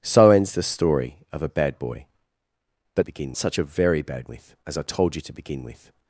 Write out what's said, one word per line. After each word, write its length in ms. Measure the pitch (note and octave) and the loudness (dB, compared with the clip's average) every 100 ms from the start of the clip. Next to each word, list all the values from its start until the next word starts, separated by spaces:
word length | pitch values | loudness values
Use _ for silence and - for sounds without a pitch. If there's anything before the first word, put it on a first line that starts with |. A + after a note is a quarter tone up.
So 280 | - - G#2+ | 4 8 8
ends 220 | G2+ G2 | 8 4
the 100 | - | -4
Story 560 | F2 - E2+ D2 B1 - _ | -6 -2 0 0 -2 -12 _
of 100 | D2 | -10
a 80 | D2 | -6
Bad 280 | - D2 B1+ | -2 -2 -4
Boy 280 | B1 A#1+ - _ _ _ _ _ _ _ _ | -10 -10 -16 _ _ _ _ _ _ _ _
but 100 | - | -2
begin 300 | F2 - C#2 B1+ | -2 -4 -8 -4
such 220 | F2 - | -4 -4
a 60 | |
very 380 | C#2+ - F2 D#2 | -4 0 2 2
bad 260 | D2 B1+ B1 | -4 -10 -12
with, 280 | A#1 _ _ - | -18 _ _ -10
as 100 | D2+ | -8
I 60 | |
told 320 | - - F2+ | -8 0 0
you 60 | D#2+ | 0
to 100 | - | -12
begin 300 | - - C#2 | -18 -12 -10
with. 280 | A#1+ A1 _ _ | -10 -18 _ _